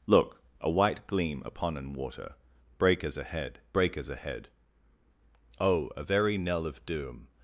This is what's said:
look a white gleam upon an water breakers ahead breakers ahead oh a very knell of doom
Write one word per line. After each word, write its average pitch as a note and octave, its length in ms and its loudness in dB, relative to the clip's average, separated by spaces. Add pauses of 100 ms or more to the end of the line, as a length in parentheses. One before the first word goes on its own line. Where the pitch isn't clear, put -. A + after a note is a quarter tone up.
look G2 340 6 (200)
a - 80 0
white F#2 380 2
gleam E2 380 -2
upon D#2+ 320 -4
an C2+ 160 -8
water B1+ 420 -10 (420)
breakers F2 400 2
ahead C#2+ 420 -8 (140)
breakers F2 360 0
ahead C2+ 400 -8 (1080)
oh F2+ 360 2
a D2 80 -8
very G#2 360 0
knell F2 280 -2
of D2+ 200 -8
doom C2 440 -8 (140)